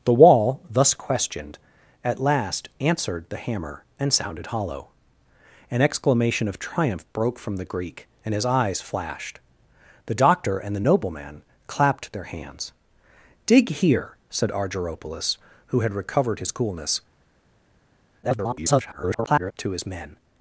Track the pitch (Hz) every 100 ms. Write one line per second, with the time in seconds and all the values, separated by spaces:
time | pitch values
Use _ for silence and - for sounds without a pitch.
0 | - 120 165 127 107 139 - 113 143 -
1 | - 131 - 78 73 - _ _ _ _
2 | 123 117 135 143 98 - - _ 143 -
3 | - 85 82 101 - 107 78 71 _ _
4 | 139 - 98 82 82 113 92 69 - _
5 | _ _ _ _ _ - _ 123 147 -
6 | 143 120 117 - 107 95 - - 151 92
7 | - - 117 123 - 98 90 92 87 -
8 | - _ 110 104 123 131 107 90 - 95
9 | 82 69 - - _ _ _ _ - _
10 | - 110 135 180 - 98 101 101 113 185
11 | 95 76 71 73 _ _ - - 143 131
12 | - 98 85 82 71 69 - _ _ _
13 | _ _ _ _ - 247 254 160 180 113
14 | - - _ - 107 98 98 95 87 80
15 | 78 80 - - - - _ 127 107 98
16 | - 143 123 101 92 - 113 85 73 -
17 | _ _ _ _ _ _ _ _ _ _
18 | _ _ - 110 95 - - 139 - -
19 | 90 90 113 147 92 - 104 90 98 92
20 | 76 76 _ _